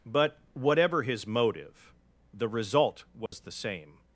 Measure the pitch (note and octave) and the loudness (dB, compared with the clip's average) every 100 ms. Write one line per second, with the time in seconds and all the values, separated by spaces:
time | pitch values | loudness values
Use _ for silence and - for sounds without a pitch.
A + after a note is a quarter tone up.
0 | A2+ C#3+ D3+ - _ C#3 C3+ D3+ F3 E3 | 0 2 2 -2 _ -2 2 4 4 2
1 | A#2+ A2+ G#2 A#2 A#2 D#2+ C#2+ - - _ | -2 -6 -2 2 2 0 -14 -20 -20 _
2 | _ _ _ G2+ A#2 A2+ G#2 C#3+ B2+ - | _ _ _ -6 -4 -4 0 2 2 -2
3 | - A2+ A2+ - - - A2+ F#2 D2+ C#2+ | -20 -14 -14 -14 -16 -10 -8 -8 -14 -20
4 | _ | _